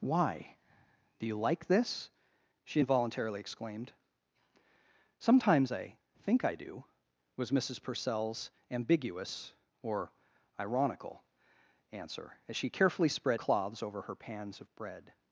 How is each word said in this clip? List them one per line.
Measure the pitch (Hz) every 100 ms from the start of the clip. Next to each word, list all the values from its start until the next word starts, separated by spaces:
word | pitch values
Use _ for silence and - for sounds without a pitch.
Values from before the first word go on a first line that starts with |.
"Why, | 131 165 143 78 - - _ _ _ _ _ _
do | 113
you | 107
like | 110 170 -
this?" | 190 247 - - _ _ _ _ _
she | - 151
involuntarily | 127 131 120 127 113 101
exclaimed. | 98 - 113 107 127 _ _ _ _ _ _ _ _ _ _ _ _ _
"Sometimes | - 254 226 151 131
I | 98 98 - _ _
think | - 247
I | 123
do," | 82 - 135 - _ _ _ _
was | - 120
Missus | 135 - 127
Purcell's | - 120 - 110 110 110 - _ _
ambiguous, | 120 117 165 123 87 95 - - _ _ _
or | 117 104 87 _ _ _ _ -
ironical, | 101 123 135 92 90 - _ _ _ _ _ _ _
answer; | 104 82 - - - -
as |
she | - 127
carefully | - 190 - 160
spread | - 135
cloths | 117 - 110 98 107
over | 107 101
her | -
pans | 98 - 107 104 98
of | 104
bread. | - 107 90 90 _ _